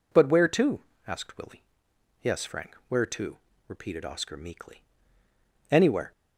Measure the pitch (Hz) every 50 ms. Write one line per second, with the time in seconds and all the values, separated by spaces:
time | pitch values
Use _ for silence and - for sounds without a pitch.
0 | _ _ _ 170 151 135 156 170 175 165 - - 247 294 170 - _ _ _ _
1 | _ - 87 - - - - - - - - - _ _ _ _ _ _ _ _
2 | _ _ _ _ _ 123 95 - - - - 82 80 - - - _ _ 127 123
3 | 113 - - - 107 78 69 _ _ _ _ _ _ _ 95 _ - 104 85 80
4 | 80 69 71 - - - - 73 80 87 82 _ - - - _ _ _ _ _
5 | _ _ _ _ _ _ _ _ _ _ _ _ _ _ 139 165 196 160 104 90
6 | 73 - _ _ _ _ _